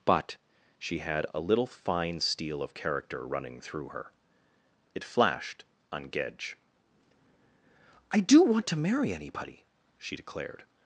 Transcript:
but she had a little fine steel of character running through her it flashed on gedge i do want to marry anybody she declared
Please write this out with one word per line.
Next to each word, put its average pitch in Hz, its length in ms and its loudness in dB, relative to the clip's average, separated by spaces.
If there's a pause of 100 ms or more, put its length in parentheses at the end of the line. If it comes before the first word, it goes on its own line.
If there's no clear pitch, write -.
but - 320 2 (420)
she - 200 -6
had 78 340 -2
a 78 60 -4
little 110 280 2
fine 85 520 -4
steel 76 440 -4
of 67 100 -8
character 69 520 -6
running 65 360 -8
through 71 280 -10
her 64 220 -12 (840)
it - 80 -6
flashed - 640 2 (260)
on 71 140 -8
gedge - 520 -6 (1500)
i 208 100 6
do 269 220 10
want 226 240 4
to 170 100 -2
marry 175 360 0
anybody 73 520 -10 (320)
she - 180 -10
declared - 520 -10 (200)